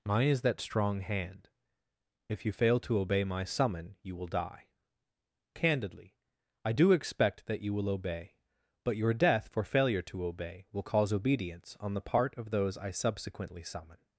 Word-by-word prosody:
Mine 110 +6 +3
is 140 -4 +3
that 125 -3 +2
strong 100 -2 0
hand. 95 -1 -5 0.8
If 110 0 -6
you 110 - +1
fail 120 +3 +4
to 115 -3 0
obey 100 0 +2
my 95 -1 -3
summon, 90 0 -1
you 95 -2 -9
will 90 0 -7
die. - - -5 0.9
Candidly, 135 - 0 0.5
I 110 - 0
do 170 +11 +7
expect 135 - +2
that 110 -1 -4
you 105 0 -2
will 100 -1 -1
obey. 90 -4 -5 0.5
But 120 -3 0
your 115 +1 +2
death 110 -1 +4
for 110 - -1
failure 125 -6 +3
to 90 0 -6
obey 85 +2 -8
will 100 - -4
cause 105 0 +2
obedience 95 -6 -1
on 105 -1 -4
the 100 - -3
part 130 +7 +1
of 110 -2 -9
those 100 -3 0
I 100 -1 -7
subsequently 90 0 -4
summon. 80 0 -11
100 Hz, 175 wpm, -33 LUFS, 95-110 Hz, 0.9 s, do